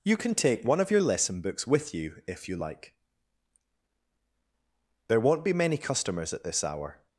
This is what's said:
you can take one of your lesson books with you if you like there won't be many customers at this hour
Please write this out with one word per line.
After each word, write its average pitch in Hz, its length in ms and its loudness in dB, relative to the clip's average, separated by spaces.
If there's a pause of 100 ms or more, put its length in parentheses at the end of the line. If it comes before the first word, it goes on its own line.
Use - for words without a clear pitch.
you 214 140 2
can 233 160 -2
take 131 300 2
one 139 160 2
of 190 100 0
your 208 120 4
lesson 92 400 0
books 92 260 -6
with 147 260 2
you 80 340 -6
if - 220 -10
you 92 80 -6
like 80 400 -10 (2000)
there 113 120 4
won't 151 240 4
be 196 100 0
many 170 220 2
customers - 560 -4
at - 120 -8
this - 200 -4
hour 73 380 -8 (160)